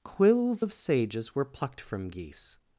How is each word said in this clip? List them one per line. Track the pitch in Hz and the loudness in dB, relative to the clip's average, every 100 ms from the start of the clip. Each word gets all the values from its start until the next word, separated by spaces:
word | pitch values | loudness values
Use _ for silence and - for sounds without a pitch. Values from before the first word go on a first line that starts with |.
"Quills | - - 196 240 240 226 | -16 4 6 6 2 0
of | 214 | -2
sages | - - 135 110 110 113 | -2 2 2 2 -4 -6
were | 139 | -4
plucked | 135 - 135 - | -4 -6 -10 -10
from | - 101 92 | -10 -8 -6
geese." | 87 80 - - - _ | -10 -14 -14 -16 -16 _